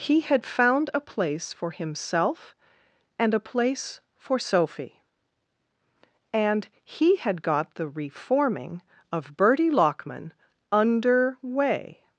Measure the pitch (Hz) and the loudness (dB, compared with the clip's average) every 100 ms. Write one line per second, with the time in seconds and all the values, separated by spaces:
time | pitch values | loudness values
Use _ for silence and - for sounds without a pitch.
0 | - 311 - 277 - - 247 269 302 285 | 2 0 2 0 0 0 2 2 0 -4
1 | - - 165 156 - - 175 - 160 151 | -6 -4 -2 -4 -8 -8 -8 -6 -8 -8
2 | - 170 190 330 - _ _ _ _ _ | -2 0 0 -2 -14 _ _ _ _ _
3 | _ - 220 214 - 247 247 269 - - | _ -2 0 0 -2 -2 -2 -2 -10 -16
4 | _ _ - 262 - 185 160 - 131 _ | _ _ -4 -4 2 2 2 -4 -12 _
5 | _ _ _ _ _ _ _ _ _ _ | _ _ _ _ _ _ _ _ _ _
6 | _ _ _ 220 214 214 - _ - - | _ _ _ 0 0 0 -4 _ -20 2
7 | 330 381 233 175 170 147 160 - 156 151 | 4 4 0 -2 0 0 -2 -6 -8 -6
8 | 147 - - 269 285 143 127 175 _ _ | -10 -10 -2 2 2 0 -8 -14 _ _
9 | _ 170 139 147 202 277 330 277 156 - | _ -6 -6 2 4 4 2 4 2 2
10 | - 127 160 _ _ _ _ 208 226 233 | -12 -12 -14 _ _ _ _ 2 4 2
11 | 247 247 254 262 254 254 277 165 - - | 2 2 2 -4 -6 -2 0 -2 -6 -20
12 | _ | _